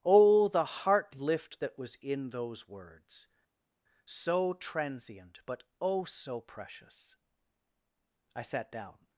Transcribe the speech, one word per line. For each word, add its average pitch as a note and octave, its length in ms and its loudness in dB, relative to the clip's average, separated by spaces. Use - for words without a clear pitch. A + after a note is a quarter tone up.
Oh, G#3 440 8
the E3+ 180 2
heart G3 540 0
lift D3+ 420 -4
that - 180 -6
was B2+ 200 -10
in C#3 320 -6
those A#2+ 400 -10
words! F2 580 -18
so F3+ 480 -2
transient, B2+ 920 -8
but, B2 200 -10
oh, F#3+ 240 -2
so B2 360 -6
precious! - 760 -16
I A#2+ 60 -6
sat A#2 280 -2
down. G#2+ 280 -14